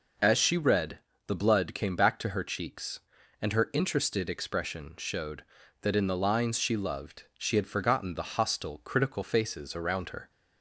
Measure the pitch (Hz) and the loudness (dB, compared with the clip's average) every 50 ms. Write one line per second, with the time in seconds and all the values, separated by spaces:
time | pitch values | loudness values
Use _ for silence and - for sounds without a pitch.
0 | _ _ _ _ 104 104 110 - - - 170 175 151 139 107 90 80 80 - - | _ _ _ _ 4 4 4 4 2 0 0 2 4 4 4 4 2 -2 -8 -16
1 | _ _ _ _ _ - 104 82 98 110 107 98 90 80 - - 110 98 92 87 | _ _ _ _ _ -4 -4 2 4 6 6 6 4 0 -4 -4 -2 -2 2 4
2 | 98 107 - _ - 107 90 95 87 - - - 87 - _ - - - - - | 4 4 4 _ -6 -4 -2 -4 -4 -4 -6 -6 -6 -8 _ -10 -10 -10 -10 -12
3 | _ _ _ _ - _ _ _ - 107 107 113 113 - - - 185 - - 147 | _ _ _ _ -20 _ _ _ -4 0 2 2 2 2 2 0 0 2 0 0
4 | - - - 101 90 82 87 - - - - 92 82 - - 82 73 76 78 - | 0 0 0 -2 -2 -2 -4 -6 -6 -2 -2 -2 -2 -2 -8 -8 -10 -12 -12 -10
5 | - - - 92 80 76 76 73 - _ - - - - _ _ - 104 98 107 | -8 -4 -4 -4 -4 -4 -6 -10 -12 _ -20 -20 -20 -20 _ _ -2 2 2 4
6 | 101 95 92 90 95 98 107 117 120 117 113 - - - 117 104 95 90 73 69 | 2 2 2 2 2 2 4 2 2 0 0 -2 0 0 0 0 0 -2 -2 -4
7 | 73 76 - - - _ _ _ - - - 107 95 - - 104 95 117 127 131 | -6 -10 -14 -20 -20 _ _ _ -4 2 2 2 0 2 -4 0 2 2 2 2
8 | 95 92 82 - 87 - - - 110 - - - - 80 73 - _ - - 127 | 0 -4 -4 -4 -6 -4 0 0 0 0 0 -4 -6 -8 -8 -10 _ -2 0 0
9 | 131 131 - 101 95 - - 113 110 - - 80 71 - - 85 82 85 92 95 | 0 2 -2 -6 -4 2 2 2 2 0 -6 -10 -10 -8 -8 -4 -2 -2 -2 -2
10 | 92 - - - - _ _ _ _ _ _ _ | -4 -6 -10 -12 -12 _ _ _ _ _ _ _